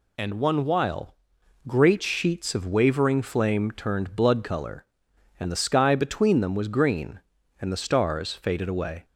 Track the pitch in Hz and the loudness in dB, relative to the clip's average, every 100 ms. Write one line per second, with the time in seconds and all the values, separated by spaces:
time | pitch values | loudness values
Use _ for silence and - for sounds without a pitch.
0 | _ - 104 104 147 156 139 175 120 80 | _ -8 -6 -2 0 0 0 0 0 -4
1 | - _ _ _ _ _ 127 123 151 202 | -10 _ _ _ _ _ -2 4 6 4
2 | - - 175 175 - 110 90 101 131 135 | -2 -2 -2 -2 -4 -4 0 4 4 4
3 | 139 135 123 123 110 104 107 - 110 98 | 2 2 0 0 2 2 -2 -4 -4 -4
4 | 92 101 120 120 - 80 62 52 _ _ | -4 2 2 2 -2 -6 -6 -12 _ _
5 | _ _ _ _ 90 87 - 135 135 139 | _ _ _ _ -6 -4 0 2 4 2
6 | 143 - 214 160 92 98 104 117 151 87 | -2 2 4 4 2 -2 -2 0 0 0
7 | 69 - _ _ _ _ 98 92 - 139 | -6 -14 _ _ _ _ -6 -4 0 0
8 | 90 78 - - 113 87 95 92 85 82 | 0 -4 -6 -6 -4 -4 -4 -4 -6 -10
9 | _ | _